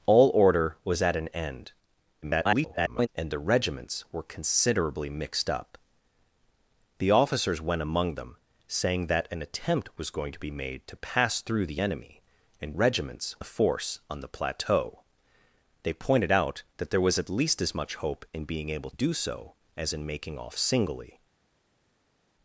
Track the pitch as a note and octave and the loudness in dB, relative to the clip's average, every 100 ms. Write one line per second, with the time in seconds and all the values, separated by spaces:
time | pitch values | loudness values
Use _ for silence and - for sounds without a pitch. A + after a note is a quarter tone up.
0 | - A2 C3 G#2+ G2 E2+ D#2+ - G2 E2+ | 8 8 10 8 6 6 0 -2 -2 2
1 | F2+ D#2+ D#2+ E2+ D#2 B1+ - _ _ _ | 2 2 -4 -6 -6 -8 -16 _ _ _
2 | _ _ D2+ D#2+ F#2+ G#2+ D#3+ - - - | _ _ -2 0 2 2 0 -4 -4 0
3 | A#2+ - D#2+ D2 D2+ B2 G#2 C#2 B1 - | -2 -2 -4 -4 2 2 2 -6 -8 -10
4 | - E2+ - - D#2+ - B2 G2+ D#2+ C#2+ | -8 -10 -8 -8 -2 2 2 2 0 -2
5 | D2 D2 D2 - - B1+ - - _ _ | -6 -6 -4 -4 -2 -4 -6 -20 _ _
6 | _ _ _ _ _ _ _ _ _ _ | _ _ _ _ _ _ _ _ _ _
7 | F#2+ G#2+ C#3 B2 - D#2+ D#2 E2 D#2 E2 | 6 6 6 2 -2 -2 -2 -2 0 0
8 | F2+ C2 B1 - _ _ _ - F#2 F2+ | 0 -4 -12 -16 _ _ _ -2 0 0
9 | E2 E2 - E2+ D2+ - - E3 - - | 0 -2 -2 -8 -8 -8 -2 -2 -4 -10
10 | - - D2 C2+ D2+ C#2+ C2 C2 - - | -8 -6 -6 -8 -10 -8 -8 -10 -14 -16
11 | - B2 A#2+ - - A2 F#2+ F#2+ G2+ D2 | -4 0 0 -2 -2 -2 0 0 -2 -2
12 | A1+ - _ _ _ _ D#2 D2+ A#2+ G2+ | -8 -20 _ _ _ _ -8 2 2 2
13 | C#2 B1 - - - - G#2 C2 - - | -6 -8 -12 -10 -14 2 2 2 -6 -10
14 | _ D2 C2 - C#2 - - F#2+ A1+ - | _ -10 -10 -6 -6 -4 2 2 2 -12
15 | _ _ _ _ _ _ _ _ - E2 | _ _ _ _ _ _ _ _ -6 -4
16 | - C3 F2+ F#2+ C#2+ - - - F2 F#2+ | 2 2 4 4 2 -6 -18 -10 0 2
17 | F#2 F2+ E2 G2 D#3+ - F2 E2 D2 - | 4 2 -2 -2 0 0 -2 -4 -6 -4
18 | D#2 C#2 - D#2+ D2+ D#2+ D2+ D#2 - - | -4 -4 -10 -10 -6 -6 -4 -6 -8 -4
19 | D3+ D#3+ - A1+ A1 _ _ - D#2+ D#2+ | -2 -2 -4 -6 -12 _ _ -6 -6 -4
20 | D2+ D2 - C#2+ A#1+ - - C3 F#2 B1+ | -6 -8 -8 -10 -10 -4 0 2 0 -4
21 | A#1 _ _ _ _ _ _ _ _ _ | -12 _ _ _ _ _ _ _ _ _
22 | _ _ _ _ | _ _ _ _